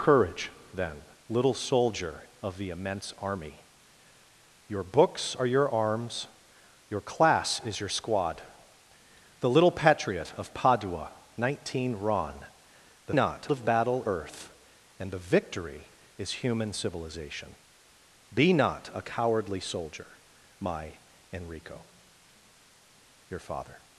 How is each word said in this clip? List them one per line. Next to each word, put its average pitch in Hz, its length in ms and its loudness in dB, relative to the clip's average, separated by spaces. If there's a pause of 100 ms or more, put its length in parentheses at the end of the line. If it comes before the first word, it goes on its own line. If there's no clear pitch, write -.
Courage, 120 480 4 (240)
then, 80 300 -6 (260)
little 123 240 2
soldier 95 720 -2 (140)
of 95 160 -6
the 98 140 -4
immense 95 480 -6
army! 87 420 -6 (1040)
Your 101 160 -4
books 131 520 2
are 127 100 0
your 135 260 2
arms, 110 560 0 (640)
your 101 120 -4
class - 680 2
is 104 120 -6
your 101 100 -6
squad 92 520 0 (1000)
THE 127 80 2
LITTLE 160 200 8
PATRIOT 135 680 2
OF - 180 -10
PADUA 104 540 2 (280)
nineteen 127 560 -2
ron, 95 540 -2 (580)
the - 80 -4
not 104 420 0
of 131 140 -2
battle 117 420 2
earth, - 440 -6 (460)
and 95 140 -6
the 95 80 -6
victory 90 600 -2 (360)
is 98 140 -8
human 110 420 -2
civilization. 82 800 -8 (800)
Be 165 180 6
not 110 440 4
a 104 60 -4
cowardly 110 580 0
soldier, - 480 -8 (520)
my 80 380 -6 (340)
Enrico. 82 520 -12 (1500)
YOUR 87 100 -6
FATHER. 67 400 -10 (180)